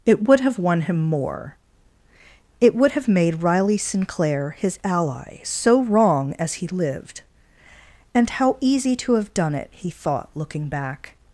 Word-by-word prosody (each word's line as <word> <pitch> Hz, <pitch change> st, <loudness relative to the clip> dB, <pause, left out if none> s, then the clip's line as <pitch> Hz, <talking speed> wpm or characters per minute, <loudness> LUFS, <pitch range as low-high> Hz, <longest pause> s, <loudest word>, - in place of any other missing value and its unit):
It 215 Hz, -2 st, +4 dB
would 275 Hz, 0 st, +8 dB
have 265 Hz, -2 st, 0 dB
won 175 Hz, -2 st, +1 dB
him 165 Hz, +1 st, -2 dB
more. 155 Hz, -4 st, -4 dB, 1.0 s
It 235 Hz, -2 st, +6 dB
would 280 Hz, +4 st, +4 dB
have 290 Hz, -2 st, -4 dB
made 170 Hz, -5 st, +2 dB
Riley 190 Hz, +4 st, +2 dB
Sinclair 160 Hz, -8 st, -2 dB
his 195 Hz, -2 st, -3 dB
ally 170 Hz, -4 st, -3 dB
so 240 Hz, +3 st, +3 dB
wrong 205 Hz, -, +3 dB
as 165 Hz, -1 st, -3 dB
he 180 Hz, -, -7 dB
lived. 165 Hz, -6 st, -6 dB, 0.9 s
And 240 Hz, -2 st, +3 dB
how 260 Hz, -1 st, +1 dB
easy 260 Hz, -1 st, +1 dB
to 250 Hz, -, -1 dB
have 220 Hz, -2 st, -1 dB
done 160 Hz, -7 st, -1 dB
it, 140 Hz, -, -8 dB
he 180 Hz, -, -9 dB
thought, 150 Hz, -3 st, -5 dB
looking 150 Hz, 0 st, -7 dB
back. 140 Hz, -1 st, -8 dB
180 Hz, 160 wpm, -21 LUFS, 155-230 Hz, 1.0 s, would